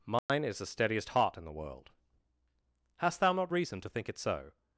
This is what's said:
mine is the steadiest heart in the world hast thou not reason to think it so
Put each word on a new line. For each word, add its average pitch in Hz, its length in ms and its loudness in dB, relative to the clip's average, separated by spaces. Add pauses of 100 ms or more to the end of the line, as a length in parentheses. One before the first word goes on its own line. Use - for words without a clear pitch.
mine 135 380 0
is 113 140 -2
the 98 80 -6
steadiest 110 440 0
heart 113 280 2
in 85 80 -12
the 82 60 -10
world 76 400 -10 (1040)
hast 175 220 2
thou 185 140 6
not 185 200 0
reason 170 300 0
to 98 80 -10
think 110 200 -4
it 104 80 -8
so 71 340 -2 (260)